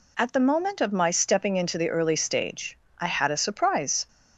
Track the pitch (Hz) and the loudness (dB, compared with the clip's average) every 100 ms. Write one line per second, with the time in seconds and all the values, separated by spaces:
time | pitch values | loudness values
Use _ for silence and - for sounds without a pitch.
0 | _ - 247 269 254 311 370 392 226 202 | _ -4 0 2 4 2 0 -2 -2 2
1 | 170 175 - 190 208 185 175 175 170 165 | 2 2 2 2 2 0 -2 -2 0 2
2 | 160 156 - 123 85 - - - _ - | 2 0 0 -2 -4 -8 -12 -14 _ -8
3 | 175 - 143 147 - - 359 294 143 - | -4 0 0 0 -4 0 0 0 -2 -4
4 | - _ _ | -6 _ _